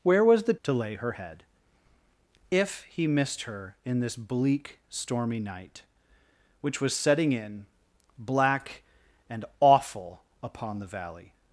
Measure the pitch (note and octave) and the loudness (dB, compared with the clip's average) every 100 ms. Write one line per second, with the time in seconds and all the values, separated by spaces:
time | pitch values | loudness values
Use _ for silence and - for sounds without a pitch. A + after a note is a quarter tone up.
0 | F3+ F#3+ A3+ A3+ A3+ A3 - B2+ A2 G#2+ | 4 6 6 6 4 -2 0 -2 -2 -6
1 | A#2 G#2+ F2 D#2+ _ _ _ _ _ _ | -6 -6 -12 -14 _ _ _ _ _ _
2 | _ _ _ _ _ F3+ G3 - - - | _ _ _ _ _ 0 0 -4 -10 -2
3 | D#3+ D3 C#3 - - G2+ F#2+ - B2+ B2 | 2 2 0 -4 -10 -10 -12 -12 -4 -2
4 | A#2+ A#2+ G#2+ B2 C3+ C#3+ - - _ - | -2 -6 -4 0 2 0 -4 -20 _ -12
5 | - A#2+ A#2 A#2 G2+ F2+ F#2 - _ _ | -4 -2 -2 -4 -6 -10 -14 -20 _ _
6 | _ _ _ _ _ _ D3 - C3+ - | _ _ _ _ _ _ -6 -2 -4 0
7 | D3+ D3 D#3+ B2 G#2+ G#2 G2+ _ _ _ | 2 4 2 0 -4 -14 -16 _ _ _
8 | _ - A2+ C3+ C3+ C3+ - - _ _ | _ -14 -2 2 2 0 -6 -20 _ _
9 | _ _ _ A2+ G#2 _ C#3+ C3+ - G#2+ | _ _ _ -10 -10 _ 6 6 4 -12
10 | F2 F2+ _ _ - - A2 G2+ G2 G2 | -12 -16 _ _ -14 -8 -8 -8 -8 -10
11 | F2 E2+ F2+ _ _ | -10 -12 -18 _ _